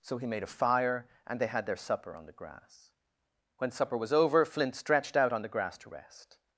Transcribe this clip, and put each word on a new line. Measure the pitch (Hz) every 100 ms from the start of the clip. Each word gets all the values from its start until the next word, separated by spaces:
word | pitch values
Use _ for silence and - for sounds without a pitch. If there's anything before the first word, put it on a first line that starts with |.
So | - 123
he |
made | 123 107
a | 98
fire | - 123 123 123 123 120 _ -
and | 120
they | 113
had | 117
their | 104
supper | 95 - 107 -
on | 82
the | 78
grass. | - 82 69 _ - _ _ _ _ _ _ _ _
When | 127
supper | - 139 120
was | 110
over, | 147 160 160
Flint | 151 - 131
stretched | 127 - 147 -
out | 147 127
on | 113
the | 107
grass | 110 92 -
to | -
rest. | 69 - - - - _